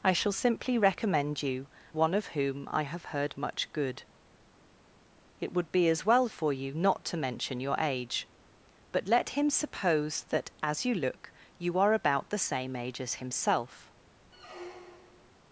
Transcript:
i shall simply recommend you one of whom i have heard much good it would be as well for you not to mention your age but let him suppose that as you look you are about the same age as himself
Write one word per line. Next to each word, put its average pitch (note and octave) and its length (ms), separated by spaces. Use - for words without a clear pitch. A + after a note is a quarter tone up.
i F#3+ 100
shall G3+ 180
simply A#3+ 480
recommend F3+ 640
you C3 240
one D#3+ 180
of G#3 160
whom C#3 420
i D3+ 120
have C#3+ 240
heard C#3+ 320
much - 340
good C3+ 300
it - 140
would F3 180
be F3+ 180
as E3 160
well A#3+ 240
for D3+ 240
you C3+ 220
not F3 320
to - 100
mention B2+ 440
your C3+ 180
age B2+ 500
but - 160
let A3+ 240
him D4 200
suppose D#3 800
that - 200
as D3+ 200
you B3 120
look - 360
you F3 200
are G3+ 160
about C#3+ 360
the G#3 100
same C3 340
age B2 260
as B2+ 220
himself B2+ 680